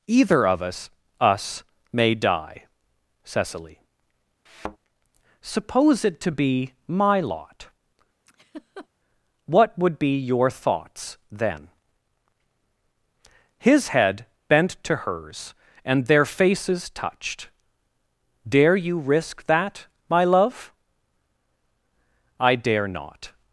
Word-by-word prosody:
Either 230 Hz, -, +4 dB
of 95 Hz, -1 st, +1 dB
us 90 Hz, 0 st, -8 dB, 0.3 s
us -, -, +1 dB, 0.3 s
may 115 Hz, -1 st, +3 dB
die, 110 Hz, -, -3 dB, 0.6 s
Cecily. 80 Hz, -1 st, -7 dB, 1.6 s
Suppose 255 Hz, +2 st, +1 dB
it 190 Hz, -8 st, -1 dB
to 180 Hz, -, -2 dB
be 130 Hz, -4 st, -2 dB
my 200 Hz, +4 st, +2 dB
lot, -, -, -9 dB, 1.8 s
what 225 Hz, -2 st, +4 dB
would 175 Hz, -3 st, 0 dB
be 140 Hz, -1 st, 0 dB
your 130 Hz, -1 st, 0 dB
thoughts -, -, -5 dB
then?" 105 Hz, -9 st, -5 dB, 1.9 s
His 260 Hz, +4 st, +4 dB
head 100 Hz, +5 st, +1 dB, 0.2 s
bent 155 Hz, +5 st, +3 dB
to -, -, -3 dB
hers, 80 Hz, -2 st, -9 dB, 0.3 s
and 130 Hz, 0 st, 0 dB
their 145 Hz, +2 st, +5 dB
faces 185 Hz, -1 st, 0 dB
touched. -, -, -8 dB, 1.0 s
"Dare 145 Hz, +9 st, +5 dB
you 175 Hz, -2 st, -3 dB
risk 150 Hz, +2 st, -2 dB
that, 165 Hz, +5 st, 0 dB, 0.2 s
my 175 Hz, +1 st, +3 dB
love?" 185 Hz, +7 st, +2 dB, 1.7 s
"I 125 Hz, 0 st, +4 dB
dare 110 Hz, -4 st, -1 dB
not." 90 Hz, -9 st, -13 dB
150 Hz, 95 wpm, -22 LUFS, 120-185 Hz, 1.9 s, their